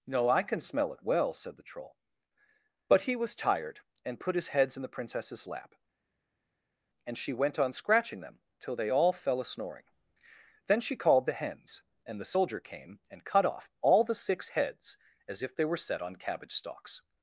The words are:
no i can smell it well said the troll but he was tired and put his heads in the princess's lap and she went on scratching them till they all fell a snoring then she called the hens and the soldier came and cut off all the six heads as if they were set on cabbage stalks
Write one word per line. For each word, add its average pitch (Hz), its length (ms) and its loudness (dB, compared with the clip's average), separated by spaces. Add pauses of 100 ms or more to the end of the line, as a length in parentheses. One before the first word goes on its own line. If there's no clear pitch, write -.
no 123 220 2
i 143 120 6
can 202 180 -2
smell 104 340 0
it - 100 -16
well 120 280 2
said - 260 -10
the 82 60 -20
troll - 320 -14 (920)
but 196 120 8
he 247 140 -2
was 233 200 -4
tired 82 460 -2 (220)
and 123 160 -8
put 180 140 -4
his 170 140 -2
heads 135 280 2
in 135 60 -6
the 131 80 -6
princess's - 560 -6
lap 78 300 -8 (1300)
and 117 120 -6
she - 160 -4
went 143 260 0
on 131 140 2
scratching 208 480 0
them 62 180 -16 (180)
till - 160 -6
they 110 160 0
all 160 220 4
fell 127 300 -2
a 120 40 -6
snoring 90 380 -8 (840)
then 220 120 6
she 233 160 -4
called 131 300 6
the 147 100 0
hens - 480 -8 (220)
and 107 160 -8
the - 140 -6
soldier 180 260 2
came 92 400 -16 (100)
and - 160 -18
cut 190 220 2
off - 240 -4 (100)
all 185 240 6
the 220 120 0
six - 340 -4
heads - 480 -2 (280)
as 98 160 -6
if 127 140 -6
they 160 80 0
were 160 140 0
set 90 240 -4
on 90 160 -8
cabbage 87 340 -6
stalks - 520 -8 (200)